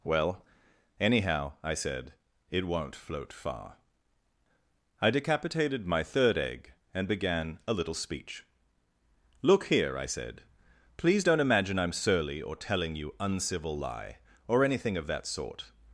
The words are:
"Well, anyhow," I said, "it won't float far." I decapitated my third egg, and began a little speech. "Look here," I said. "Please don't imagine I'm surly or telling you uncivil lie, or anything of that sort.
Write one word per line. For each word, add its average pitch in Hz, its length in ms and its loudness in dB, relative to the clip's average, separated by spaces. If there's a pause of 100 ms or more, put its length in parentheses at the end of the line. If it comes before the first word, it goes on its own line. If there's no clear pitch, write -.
"Well, 80 400 0 (560)
anyhow," 90 540 2 (100)
I 80 100 0
said, 67 400 -4 (360)
"it 92 160 0
won't 82 300 -2
float 73 360 -8
far." 55 460 -10 (1200)
I 107 120 4
decapitated 147 720 0
my 85 180 2
third 117 340 4
egg, 64 360 -4 (200)
and 95 140 -2
began 87 600 -2
a 117 60 0
little 82 200 -2
speech. - 520 -8 (960)
"Look 190 240 6
here," 73 320 2
I 67 80 -4
said. 58 380 -8 (540)
"Please 185 260 2
don't 165 180 4
imagine 101 380 4
I'm 87 140 0
surly 76 500 0
or 73 140 -8
telling 85 400 -2
you 73 240 -8
uncivil 90 580 -4
lie, 60 420 -8 (300)
or 123 160 4
anything 120 340 0
of 76 100 -4
that 78 200 -4
sort. - 440 -10 (220)